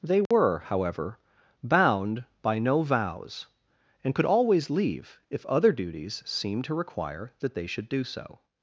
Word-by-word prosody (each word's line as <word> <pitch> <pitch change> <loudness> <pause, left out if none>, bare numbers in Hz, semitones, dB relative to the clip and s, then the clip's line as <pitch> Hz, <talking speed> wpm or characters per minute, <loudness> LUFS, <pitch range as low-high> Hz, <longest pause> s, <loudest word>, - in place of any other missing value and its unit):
They 185 +3 +3
were, 220 +3 +4
however, 95 -3 -4 0.4
bound 105 +4 +3 0.2
by 110 0 +1
no 135 +7 +3
vows, 120 - -2 0.5
and 135 0 -2
could 160 - +3
always 200 - +4
leave 175 +8 -2
if - - -7
other 225 -2 +5
duties 80 - -7
seemed 105 +5 -3
to 155 +1 -4
require 130 - -6
that 135 - -3
they 85 0 -6
should 105 +4 -6
do 135 -1 -1
so. - - -11
130 Hz, 155 wpm, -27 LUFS, 105-170 Hz, 0.5 s, other